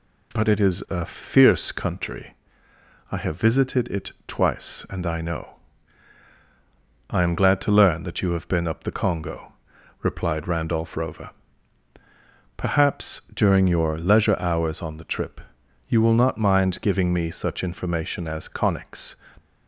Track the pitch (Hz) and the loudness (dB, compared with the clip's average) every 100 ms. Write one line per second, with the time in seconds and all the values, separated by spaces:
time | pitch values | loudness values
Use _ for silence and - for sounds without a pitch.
0 | _ _ _ 113 110 107 98 90 - 90 | _ _ _ -2 2 4 2 0 -4 -4
1 | 87 - - 131 127 87 - - 92 90 | -4 -10 0 6 6 6 0 -2 -4 -4
2 | - 58 - _ _ _ _ _ _ _ | -8 -10 -12 _ _ _ _ _ _ _
3 | _ 92 98 80 113 127 131 127 117 98 | _ -4 -4 2 2 4 2 0 -2 -4
4 | - - - - 87 62 - - - 92 | -6 -14 -12 0 0 0 -4 -6 -6 -4
5 | 85 82 82 76 - - _ _ _ _ | -2 -2 -4 -6 -8 -18 _ _ _ _
6 | _ - - _ _ _ _ _ _ _ | _ -20 -20 _ _ _ _ _ _ _
7 | _ 98 87 85 95 95 - 104 98 82 | _ 0 0 2 2 2 2 4 4 2
8 | 87 - 90 85 - 90 85 78 - - | -6 -4 -2 -2 -2 -2 -2 -4 -6 -2
9 | 101 82 78 - - _ _ _ _ _ | -2 -2 -6 -10 -16 _ _ _ _ _
10 | 92 - 87 80 80 82 82 82 82 - | -6 -2 -2 -2 -2 -2 -2 -4 -4 -6
11 | 82 82 - _ _ _ _ _ _ - | -6 -8 -16 _ _ _ _ _ _ -20
12 | _ _ _ _ _ - 110 143 143 - | _ _ _ _ _ -8 -2 2 0 2
13 | - - - - 101 95 95 85 80 78 | 0 0 -4 0 4 4 4 2 0 -2
14 | 87 107 107 95 90 82 82 80 82 78 | 2 4 4 0 0 0 -2 -4 -8 -10
15 | 80 - 80 - - _ _ _ _ 113 | -10 -6 -6 -8 -18 _ _ _ _ 2
16 | 113 113 127 - 104 95 95 90 104 92 | 4 4 2 2 2 4 2 0 0 2
17 | 90 87 82 - 87 - 87 80 87 85 | 2 0 -2 -2 -4 -4 -6 -4 -4 -4
18 | 80 - 82 80 - - 104 82 - - | -4 -6 -6 -6 -6 -2 -2 -2 -8 -8
19 | - - - - _ _ | -8 -10 -20 -20 _ _